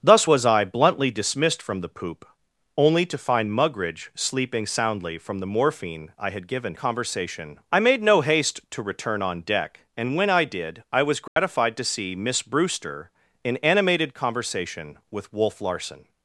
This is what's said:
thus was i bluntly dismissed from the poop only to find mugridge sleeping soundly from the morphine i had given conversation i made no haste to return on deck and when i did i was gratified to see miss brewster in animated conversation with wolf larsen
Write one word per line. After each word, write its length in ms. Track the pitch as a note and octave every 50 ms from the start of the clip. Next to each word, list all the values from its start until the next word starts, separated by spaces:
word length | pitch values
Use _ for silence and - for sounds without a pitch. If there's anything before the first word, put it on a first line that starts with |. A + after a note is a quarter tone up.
| -
thus 240 | D#3 G#3+ A3 -
was 200 | E3 D3+ C3 A#2
i 180 | A#2+ A2 G#2+ G#2
bluntly 480 | F#2 F#2 A#2+ C#3+ F3 - - C#3 B2+
dismissed 500 | G#2+ G#2+ G2+ - - C3+ D3+ E3 D#3 -
from 200 | - - G2+ F#2+
the 80 | F2 E2
poop 360 | _ - F#2+ E2+ E2 _ - - _ _ _ _ _ _ _ _ _
only 280 | - C#3+ D#3 D#3+ E3+ F3+
to 120 | F3 D#3+
find 360 | C3+ - - B2 A#2 A2 G#2 G#2
mugridge 580 | A#2+ D3 E3 C#3 G2+ F2+ E2 D#2+ - - - _
sleeping 500 | - - - C3 C3 C3 B2+ - A2+ G#2+
soundly 540 | - - - A#2 A2 G#2+ G2+ F2+ G2 E2+ E2
from 200 | - - G2+ F#2+
the 140 | F#2+ G2 G2+
morphine 600 | A2+ C3+ D#3 D3+ - - F2 D#2+ D#2+ D#2 D#2+ _
i 120 | - G#2 G2
had 180 | F#2+ G2+ F2+
given 280 | F2 B2+ B2+ A#2+ G2 D#2+
conversation 840 | - - B2 A#2 A#2+ A#2 - - G#2+ F2+ F2 - - E2 D2+ D2 - _ _
i 80 | - F#3+
made 220 | A3 A#3+ C4+ A#3+
no 200 | G#3+ G#3+ G#3+ F3
haste 380 | C3+ D3 D#3 D#3 C#3+ - - - _ _
to 100 | - -
return 400 | G#2+ G2+ F#2+ - - A#2+ G#2+ G2+
on 200 | G2 F#2 F2 E2+
deck 400 | E2 - G#2 G2 D#2 - - - _ _ _
and 200 | - A#2 B2+ C#3
when 140 | E3+ G3+ G3+
i 140 | F#3 F3 D#3+
did 400 | - - F#2 E2 D#2+ D#2+ - - _
i 100 | - B2+ D3
was 160 | C#3+ D3 -
gratified 580 | - - _ D#3+ F#3 F3+ - C#3 A#2 A#2 A2
to 60 | - B2
see 320 | - - - G2+ F#2 F#2
miss 260 | F#2 G#2 B2 B2+ -
brewster 680 | - A2 A#2 D3 F3 F3+ - - - D#2+ C#2+ D2 D2+ _ _ _ _ _ _ _ _
in 120 | B2 B2
animated 560 | - - D#3 F3+ G#3 G3 F#3 F3 D#3+ D#3+ C#3 _
conversation 840 | - C3+ A#2+ A2+ B2 A#2 - - G2 F2 - - - D#2 D2 D2 _ _ _
with 220 | - G2+ - -
wolf 300 | - G#2 A2 G#2 - -
larsen 440 | G#2 F#2 F2+ E2 - - D2 C2+ - _ _ _